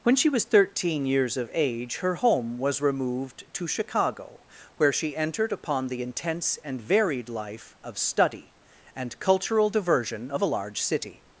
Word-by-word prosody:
When 240 +2 +6
she 310 +4 +5
was 250 -6 +1
thirteen 180 -8 +3
years 135 -2 +1
of 120 -2 -4
age 120 -6 -1
her 185 0 0
home 125 - +2
was 140 +2 -1
removed 135 -2 -2
to 175 - -4
Chicago, - - -2 0.3
where 145 -2 +5
she 150 +1 -1
entered 160 +8 -1
upon 135 -4 -2
the 125 -1 -5
intense 160 +7 -2
and 130 -4 -6
varied 135 - +1
life 110 -1 -9
of - - -9
study - - +1 0.4
and 125 -3 -7
cultural 210 +3 +3
diversion 130 - 0
of 140 - -2
a 200 - +3
large 105 -6 -3
city. - - -2
140 Hz, 165 wpm, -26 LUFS, 125-185 Hz, 0.4 s, When